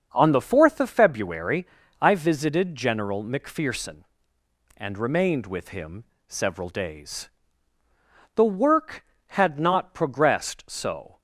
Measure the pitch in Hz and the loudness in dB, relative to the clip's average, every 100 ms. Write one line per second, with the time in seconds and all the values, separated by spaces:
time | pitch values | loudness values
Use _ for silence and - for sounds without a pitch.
0 | _ - 151 135 - 254 311 - 262 - | _ 4 4 4 4 6 6 4 -2 4
1 | 208 117 92 82 85 156 180 _ _ _ | 4 4 -6 -6 -4 -4 -6 _ _ _
2 | 165 202 156 151 151 156 185 135 120 110 | 2 4 0 0 0 -2 -4 -2 -2 -2
3 | 101 101 107 127 - - 147 - - 78 | -4 -6 -6 -8 -8 -6 -4 -4 -10 -14
4 | _ _ _ _ _ _ _ _ 101 101 | _ _ _ _ _ _ _ _ -10 -6
5 | 117 165 185 147 98 92 - 98 78 92 | -2 0 0 -2 -4 -10 -8 -12 -12 -14
6 | - _ _ - 101 87 87 104 90 76 | -18 _ _ -4 -4 -4 -10 -8 -8 -10
7 | 73 - - _ _ _ _ _ _ _ | -16 -16 -16 _ _ _ _ _ _ _
8 | _ _ _ - 220 190 277 311 - - | _ _ _ 2 2 2 2 2 0 -20
9 | _ _ _ - 185 143 170 185 - - | _ _ _ 0 0 2 0 0 -2 -6
10 | 151 123 151 98 - - - - 104 80 | -6 2 2 2 -4 -14 -16 -8 -6 -6
11 | 52 _ | -12 _